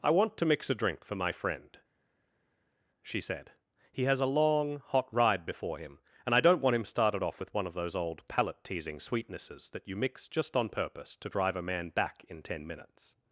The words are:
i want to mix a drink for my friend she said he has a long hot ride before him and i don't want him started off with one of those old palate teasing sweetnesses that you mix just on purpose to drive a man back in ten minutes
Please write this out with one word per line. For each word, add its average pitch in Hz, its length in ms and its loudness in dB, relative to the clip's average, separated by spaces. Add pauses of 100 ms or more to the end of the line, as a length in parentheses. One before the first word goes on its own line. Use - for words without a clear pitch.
i 143 60 4
want 190 280 4
to - 80 0
mix 156 220 2
a 131 80 0
drink 101 300 -2
for - 80 -6
my 92 180 0
friend - 460 -6 (1200)
she - 200 -6
said 73 300 -10 (420)
he 131 100 -2
has 135 160 2
a 135 140 0
long 151 520 2
hot 131 260 2
ride 110 340 4
before 85 320 -6
him 71 220 -14 (240)
and 123 100 0
i 151 60 6
don't 160 220 6
want 123 140 4
him 113 100 0
started 104 360 2
off 87 200 -2
with - 120 -8
one 101 140 -2
of 85 60 -6
those 87 240 -4
old 85 320 -4
palate - 340 0
teasing 80 380 -6
sweetnesses 90 680 -8
that - 180 -12
you 95 80 -4
mix - 320 -4
just - 260 -4
on 117 140 2
purpose - 480 -6
to - 120 -12
drive 92 280 0
a 87 60 -2
man 87 260 -4
back - 400 -2
in 82 120 -12
ten 78 280 -8
minutes - 480 -14 (140)